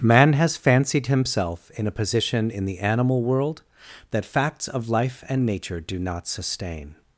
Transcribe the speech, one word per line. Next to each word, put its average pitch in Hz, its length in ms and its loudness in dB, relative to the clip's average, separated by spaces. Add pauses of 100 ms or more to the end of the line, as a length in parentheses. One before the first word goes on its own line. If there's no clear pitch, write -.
Man 127 300 6
has 156 240 2
fancied 127 500 2
himself 117 680 -2
in 107 100 -4
a 104 60 -2
position 113 580 -2
in 101 160 -4
the 98 140 -6
animal 123 420 0
world 131 400 -2 (480)
that 107 160 -2
facts - 460 -4
of 117 200 -6
life 120 380 -2
and 131 180 0
nature 95 360 -4
do 90 180 -8
not 90 260 -6
sustain. 80 720 -8 (240)